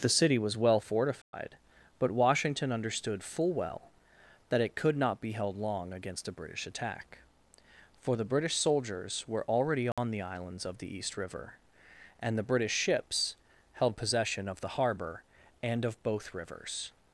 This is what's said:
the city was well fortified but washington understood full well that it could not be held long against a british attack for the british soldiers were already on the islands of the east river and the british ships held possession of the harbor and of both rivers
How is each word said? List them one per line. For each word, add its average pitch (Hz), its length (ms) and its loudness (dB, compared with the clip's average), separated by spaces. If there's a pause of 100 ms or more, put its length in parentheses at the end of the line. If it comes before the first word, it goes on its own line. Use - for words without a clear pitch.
the 127 80 4
city 143 300 6
was 107 180 0
well 113 220 6
fortified - 760 -2 (420)
but 127 100 4
washington 135 640 4
understood 110 520 -2
full 175 300 0
well 95 380 -4 (580)
that 120 120 4
it 110 140 0
could 156 220 2
not 123 240 2
be 110 120 -4
held 101 260 -2
long 98 340 -4
against 92 340 -8
a 101 40 -6
british 82 340 -10
attack - 540 -8 (800)
for 127 160 0
the 110 100 -2
british 147 300 0
soldiers 113 720 0
were 110 180 -2
already 127 420 2
on 120 220 0
the 104 140 -2
islands 90 420 -8
of 95 140 -6
the 95 120 -8
east 92 260 -8
river - 360 -6 (680)
and 117 160 0
the 110 80 0
british 117 280 0
ships - 640 0 (380)
held 120 260 2
possession 107 500 0
of 95 140 -6
the - 140 -6
harbor 92 480 0 (380)
and 117 220 0
of 113 180 -4
both 107 320 -2
rivers - 600 -10 (200)